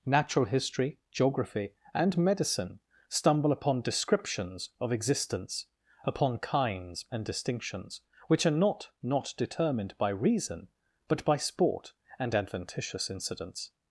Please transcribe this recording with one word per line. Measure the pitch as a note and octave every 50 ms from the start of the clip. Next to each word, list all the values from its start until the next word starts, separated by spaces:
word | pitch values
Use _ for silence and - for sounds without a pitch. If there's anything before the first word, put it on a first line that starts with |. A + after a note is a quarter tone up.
| _
Natural | B2+ C3+ D3 D3+ - - D#3 B2+
history, | - C3+ C3 - - - - B2+ D3 - _ _ _
geography, | - - B2+ C3+ C3+ C3 A#2 - - G#2+ G2+ G2 _ _ _ - -
and | D3 E3 G3 F3+
medicine | E3+ E3+ F#3+ G3+ G3 D#3 - - - F2+ - - - _ _ _ _ _
stumble | _ - - - D#3+ D3+ D3+ C#3+ D3+
upon | C3+ - - C#3+ C3 B2+ A#2
descriptions | A#2+ - - - - G#3+ G3 - - - - F#2+ F2+ F#2 F2+ - - _ _
of | B2 A2+
existence, | A#2+ A2 G#2 B2 C#3 - - - - F#2 F#2+ - - - - _ _ _ _ _ _ _ -
upon | C3+ - - D3 C3 A#2+ A2
kinds | - - - C#3+ C3 A#2 G2 F#2 F2+ F2+ F2 - - _
and | - A2+ G#2
distinctions, | G#2 G2 - - - B2 A2+ - - - F#2+ F#2 - - - _ _ _ - -
which | - D#3+ - -
are | E3+ D3
not | D#3 F#3+ G#3 - - - - _ _ -
not | B2 C#3 C3+ - - -
determined | - B2 - - - E3 D#3 C3+ A2+ G2 F#2 - _
by | G#2+ G2+
reason, | G2 G2 A#2+ G#3+ A#3+ G3 - - E2+ E2 - - _ _ _ _ _ _ _
but | _ - - -
by | - D3+
sport | C#3+ - - - - F#3 C3+ - - - - _ _ _ _ -
and | - C3 A#2+ A#2
adventitious | G#2 G2 - - F#2 F2 - - - - - - - - -
incidents. | G2 F#2+ - - F#2 - E2+ F#2 - - - - _ _ _ _